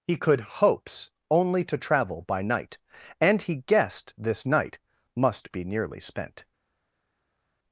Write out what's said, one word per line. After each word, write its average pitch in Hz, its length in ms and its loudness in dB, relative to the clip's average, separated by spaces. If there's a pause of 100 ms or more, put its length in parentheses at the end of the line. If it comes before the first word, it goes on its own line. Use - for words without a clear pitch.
He 175 100 0
could 139 240 4
hopes - 720 0 (180)
only 180 360 2
to 160 120 -4
travel 92 460 -2
by 95 180 -2
night, 104 360 -4 (420)
and 202 220 4
he 147 260 -6
guessed 160 500 0
this 110 300 -4
night 131 320 0 (380)
must 123 360 0
be 90 120 -6
nearly 98 360 -4
spent. - 460 -10 (1300)